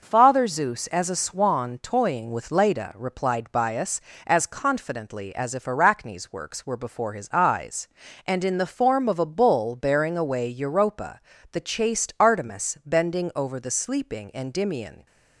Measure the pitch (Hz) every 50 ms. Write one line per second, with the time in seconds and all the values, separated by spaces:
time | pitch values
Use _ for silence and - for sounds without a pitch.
0 | - - - 220 247 269 262 269 254 214 151 156 147 127 120 - - - - 175
1 | 180 175 185 - - - - 185 202 202 170 135 123 123 123 127 - - - 254
2 | 247 190 139 117 110 117 117 117 - - 151 180 208 214 170 117 107 - - 98
3 | 120 127 _ - - 131 120 117 113 - - 120 117 113 113 123 180 - - -
4 | _ - - - - - 165 170 160 - - - - 277 269 170 - - 127 117
5 | 107 - - 104 101 98 - - 127 120 123 131 - 131 123 139 170 196 214 -
6 | - 120 98 90 - - - 92 76 - - - - 143 123 117 123 117 - -
7 | 117 107 104 104 95 - - 170 180 156 113 90 64 58 - - - _ _ _
8 | - - - - _ - 190 185 180 190 185 180 185 175 - - 247 254 262 269
9 | 262 226 190 165 165 160 156 180 247 240 165 120 107 117 123 123 - 139 143 147
10 | 156 160 175 170 165 139 131 123 120 120 123 127 139 139 147 190 208 214 208 -
11 | 101 71 - - _ _ - - - - - 175 - - - - 220 226 226 214
12 | - - - _ 214 226 226 185 127 113 101 101 - - - - _ 147 160 165
13 | 165 175 165 180 175 175 - - 139 131 131 131 120 127 - - - - 269 285
14 | 269 _ - 110 104 98 - 131 131 131 127 180 202 208 165 123 107 82 73 80
15 | - _ _ _ _ _ _ _